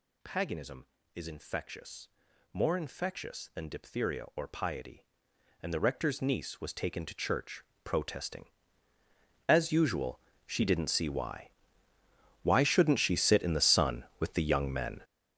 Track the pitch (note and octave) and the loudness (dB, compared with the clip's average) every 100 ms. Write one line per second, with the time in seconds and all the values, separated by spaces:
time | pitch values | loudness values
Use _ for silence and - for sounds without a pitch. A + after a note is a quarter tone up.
0 | _ _ - F#3 F3+ E2 C#2+ C2 - _ | _ _ -8 -4 -4 -4 -8 -14 -16 _
1 | _ - E2 D2+ - E2 - - - - | _ -10 -10 -10 -6 -8 -6 -14 -14 -18
2 | - _ _ _ _ - B2+ F3+ D3+ - | -18 _ _ _ _ -2 0 0 -6 -6
3 | F#3 - - - - - D#2+ D#2 - A#2 | -6 -6 -10 -12 -10 -8 -8 -10 -8 -2
4 | G#2+ C#2+ A1+ - C#2+ - F2+ C#2+ C2 - | -2 -2 -8 -8 -8 -6 -6 -6 -12 -18
5 | _ _ _ _ _ _ F2 E2 G#2+ - | _ _ _ _ _ _ -4 0 0 0
6 | D#3 C3 C3+ G#2+ - - F#2 - F#2 - | -2 0 -2 -2 -4 -10 -8 -4 -4 -4
7 | D#2+ - - C2+ - - _ _ - D#2+ | -8 -8 -4 -4 -4 -16 _ _ -2 -2
8 | D2 C#2 - - - _ _ _ _ _ | -2 -8 -10 -12 -16 _ _ _ _ _
9 | _ _ _ _ - E3 D#3+ D#3+ D3+ F2 | _ _ _ _ 4 4 4 2 2 0
10 | B1+ - _ _ - - G2+ E2 D2+ - | -4 -6 _ _ -8 -2 2 2 2 0
11 | D#2+ C#2 A#1 G1+ - _ _ _ _ _ | 0 -2 -4 -8 -14 _ _ _ _ _
12 | _ _ _ _ E2+ G2+ C#3+ - D3+ C#3 | _ _ _ _ 4 6 6 6 6 4
13 | - F2 - G#2+ F2 D2+ - - C#2+ A#1+ | 2 2 6 4 4 2 4 6 4 0
14 | - _ - - D#2 C#2+ C#2 C2+ A#1 - | -10 _ -2 0 2 2 2 -2 -4 -8
15 | - _ _ | -18 _ _